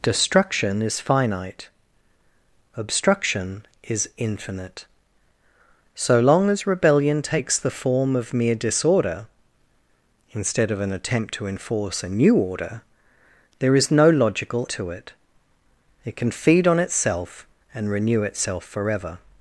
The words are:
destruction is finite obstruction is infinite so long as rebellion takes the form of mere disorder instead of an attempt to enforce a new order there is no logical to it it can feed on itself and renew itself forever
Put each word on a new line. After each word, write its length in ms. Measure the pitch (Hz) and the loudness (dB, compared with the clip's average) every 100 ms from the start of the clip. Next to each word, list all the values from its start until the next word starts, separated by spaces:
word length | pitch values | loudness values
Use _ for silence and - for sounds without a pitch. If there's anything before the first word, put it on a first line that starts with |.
destruction 760 | - - - 190 190 - 101 101 | 0 0 4 2 2 -2 -2 -2
is 180 | 110 - | -2 -4
finite 680 | - 135 123 95 92 - - _ _ _ _ _ _ _ _ _ _ | 2 2 2 -2 -6 -14 -20 _ _ _ _ _ _ _ _ _ _
obstruction 920 | - 104 - - 196 - 104 92 98 - _ | -10 -4 0 2 2 -2 -4 -6 -10 -16 _
is 260 | - 110 - - | -6 -4 -4 -4
infinite 720 | 113 101 - 95 92 - - _ _ _ _ _ _ _ _ _ _ | -4 -4 -8 -10 -10 -16 -20 _ _ _ _ _ _ _ _ _ _
so 280 | - - 120 | -8 2 4
long 280 | 123 165 202 | 6 4 4
as 160 | 202 - | 0 -2
rebellion 560 | 185 165 147 143 147 | 2 4 4 2 -2
takes 380 | 143 160 127 - | -2 -4 -2 -4
the 100 | 131 | -4
form 460 | - 131 127 135 127 | -4 -2 0 0 -2
of 160 | 113 | -2
mere 240 | 123 117 113 | 0 0 0
disorder 680 | 117 - 151 190 98 82 110 _ _ _ _ _ _ _ _ _ _ | -2 0 2 2 0 -6 -12 _ _ _ _ _ _ _ _ _ _
instead 400 | 110 98 - 107 | -8 -4 -2 -2
of 80 | 101 | -2
an 100 | 101 | -4
attempt 440 | 95 - 123 107 | -4 -2 -2 -2
to 140 | - 101 | -8 -8
enforce 540 | 98 - 110 101 - | -8 -4 -4 -4 -6
a 60 | 92 | -6
new 260 | 101 170 | 2 4
order 480 | 226 92 90 87 117 _ _ _ _ _ _ _ _ | 4 0 -6 -8 -10 _ _ _ _ _ _ _ _
there 160 | 131 135 | 2 4
is 160 | 131 | 4
no 180 | 147 156 | 6 6
logical 600 | 156 110 98 - 120 131 | 6 2 0 -6 -6 -6
to 200 | - 92 | -8 -8
it 220 | 85 - - _ _ _ _ _ _ _ _ | -10 -16 -20 _ _ _ _ _ _ _ _
it 100 | 117 | -14
can 160 | - 120 | -4 -4
feed 340 | - - 170 | 2 4 6
on 140 | 180 170 | 4 2
itself 680 | 175 - - 87 87 - - _ _ | 0 -2 -2 -2 -6 -14 -20 _ _
and 160 | 113 104 | -6 -4
renew 320 | 104 110 113 | 0 2 0
itself 400 | 104 - - 90 | 0 -4 -6 -6
forever 560 | - 104 104 104 87 87 - _ | -8 -6 -4 -4 -6 -12 -20 _